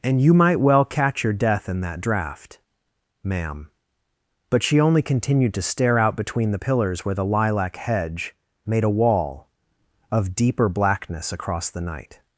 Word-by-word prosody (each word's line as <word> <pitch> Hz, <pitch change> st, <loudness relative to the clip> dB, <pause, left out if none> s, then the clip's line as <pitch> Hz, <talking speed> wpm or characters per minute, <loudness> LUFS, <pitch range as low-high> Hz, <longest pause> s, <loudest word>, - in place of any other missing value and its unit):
"And 130 Hz, +1 st, +1 dB
you 155 Hz, +6 st, +7 dB
might 175 Hz, 0 st, +5 dB
well 140 Hz, +1 st, +6 dB
catch 140 Hz, -1 st, -1 dB
your 110 Hz, -2 st, 0 dB
death 105 Hz, -1 st, -1 dB
in 90 Hz, 0 st, -4 dB
that 85 Hz, -1 st, -7 dB
draft, 95 Hz, -9 st, -5 dB, 0.6 s
ma'am." 80 Hz, -5 st, -6 dB, 0.8 s
But 125 Hz, -3 st, +2 dB
she 150 Hz, -, +4 dB
only 155 Hz, +1 st, +5 dB
continued 135 Hz, -4 st, +1 dB
to 95 Hz, -, -4 dB
stare 120 Hz, +4 st, +1 dB
out 110 Hz, -2 st, +2 dB
between 110 Hz, 0 st, -2 dB
the 100 Hz, -, -3 dB
pillars 105 Hz, -5 st, -2 dB
where 100 Hz, -1 st, -3 dB
the 95 Hz, -, -2 dB
lilac 105 Hz, -3 st, -1 dB
hedge 85 Hz, -8 st, -4 dB, 0.3 s
made 110 Hz, 0 st, 0 dB
a 105 Hz, -, +2 dB
wall 105 Hz, -, 0 dB, 0.6 s
of 100 Hz, -4 st, -1 dB
deeper 120 Hz, +1 st, +2 dB
blackness 95 Hz, -4 st, -2 dB
across 85 Hz, 0 st, -5 dB
the 85 Hz, -, -9 dB
night. 80 Hz, -5 st, -11 dB
105 Hz, 165 wpm, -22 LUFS, 90-125 Hz, 0.8 s, you